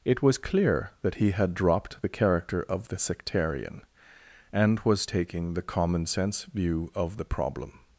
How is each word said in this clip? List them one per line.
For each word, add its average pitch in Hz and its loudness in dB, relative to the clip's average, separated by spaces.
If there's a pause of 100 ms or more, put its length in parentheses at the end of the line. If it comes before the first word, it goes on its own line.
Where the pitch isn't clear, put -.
It 127 2
was 135 6
clear 156 0 (100)
that - 0
he 104 4
had 92 2
dropped 90 2
the 95 -2
character 90 0
of 95 -6
the 90 -6
sectarian, 80 -4 (680)
and 107 4
was 107 2
taking 85 -2
the 87 -4
common 85 0
sense 98 -2
view 85 -2
of 95 -2
the - -6
problem. - -6 (140)